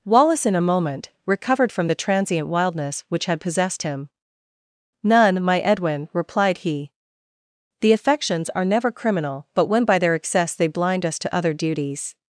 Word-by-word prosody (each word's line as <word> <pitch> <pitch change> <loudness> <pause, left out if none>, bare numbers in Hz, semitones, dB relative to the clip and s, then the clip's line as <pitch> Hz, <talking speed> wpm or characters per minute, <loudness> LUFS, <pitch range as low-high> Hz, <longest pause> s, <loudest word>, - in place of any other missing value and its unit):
Wallace 280 +8 +5
in 210 -5 +2
a 175 - +2
moment 175 -6 -1 0.2
recovered 250 +5 +1
from 180 -3 -2
the 165 - +1
transient 195 -6 -1
wildness 165 -5 -2
which 170 -1 -2
had 170 -4 -3
possessed 185 +1 -2
him. 145 -2 -6 0.9
"None, 210 -4 +5
my 180 -1 +2
Edwin," 165 -7 0
replied 180 +2 0
he; 145 -4 -5 0.9
"the 220 0 +6
affections 220 - 0
are 185 - -2
never 230 +6 +1
criminal 150 - -3
but - - +3
when 225 +4 +2
by 200 -4 +4
their 170 -2 +2
excess 165 +1 -1
they 170 - +1
blind 180 +3 -1
us 160 -2 -2
to - - -5
other 175 -3 +1
duties. 150 -3 -4
180 Hz, 165 wpm, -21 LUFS, 160-200 Hz, 0.9 s, the